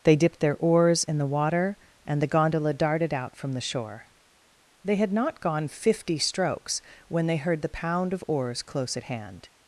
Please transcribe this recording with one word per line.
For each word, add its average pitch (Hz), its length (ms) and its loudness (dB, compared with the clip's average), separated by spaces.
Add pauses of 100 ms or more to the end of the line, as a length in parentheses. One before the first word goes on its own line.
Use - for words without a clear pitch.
They 156 120 8
dipped 160 240 2
their 147 160 2
oars 170 520 4
in 156 100 -2
the 147 100 0
water, 160 500 0 (300)
and 147 140 0
the 147 60 2
gondola 156 460 2
darted 156 400 0
out 127 240 -6
from 135 160 -6
the 127 80 -4
shore. 110 440 -8 (800)
They 202 100 0
had 196 160 0
not 240 300 -2
gone 156 260 -2
fifty 175 520 -2
strokes - 640 -2 (280)
when 165 180 0
they 165 100 0
heard 160 240 -2
the 160 80 -4
pound 175 440 -4
of 180 140 -6
oars 127 360 -2
close 131 320 -4
at 120 80 -6
hand. 104 460 -10 (180)